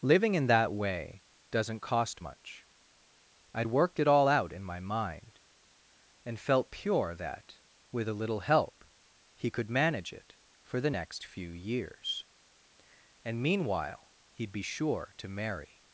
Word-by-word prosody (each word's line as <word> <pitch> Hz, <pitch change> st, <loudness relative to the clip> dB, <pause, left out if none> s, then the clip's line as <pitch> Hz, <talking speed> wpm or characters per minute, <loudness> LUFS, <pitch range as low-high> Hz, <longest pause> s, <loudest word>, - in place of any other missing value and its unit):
Living 190 Hz, -, +7 dB
in 150 Hz, -8 st, +3 dB
that 115 Hz, -2 st, +6 dB
way 100 Hz, -5 st, -3 dB, 0.3 s
doesn't 110 Hz, 0 st, 0 dB
cost 115 Hz, -1 st, 0 dB
much -, -, -13 dB, 0.9 s
I'd 115 Hz, 0 st, -1 dB
worked 155 Hz, +9 st, +3 dB
it 150 Hz, -, +4 dB
all 145 Hz, -1 st, +9 dB
out 145 Hz, +1 st, +4 dB
in 100 Hz, -, -10 dB
my 90 Hz, -2 st, -8 dB
mind, 100 Hz, -3 st, -5 dB, 0.9 s
and 115 Hz, -2 st, -7 dB
felt 130 Hz, +2 st, +3 dB
pure 195 Hz, -, 0 dB
that, -, -, -9 dB, 0.3 s
with 115 Hz, -3 st, -2 dB
a 110 Hz, -, -1 dB
little 110 Hz, 0 st, -3 dB
help, -, -, +3 dB, 0.5 s
he 120 Hz, -, -2 dB
could 115 Hz, -1 st, -4 dB
manage 140 Hz, -, +2 dB
it -, -, -18 dB, 0.3 s
for 125 Hz, -, -4 dB
the 150 Hz, -, +2 dB
next 95 Hz, -, -4 dB
few 90 Hz, -3 st, -11 dB
years; 105 Hz, +9 st, -4 dB, 1.0 s
and 115 Hz, +1 st, -4 dB
meanwhile 175 Hz, +3 st, 0 dB, 0.2 s
he'd 115 Hz, -4 st, -7 dB
be 100 Hz, -1 st, -6 dB
sure 155 Hz, +8 st, -2 dB
to -, -, -9 dB
marry. 100 Hz, 0 st, -6 dB
115 Hz, 145 wpm, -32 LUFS, 100-140 Hz, 1.0 s, all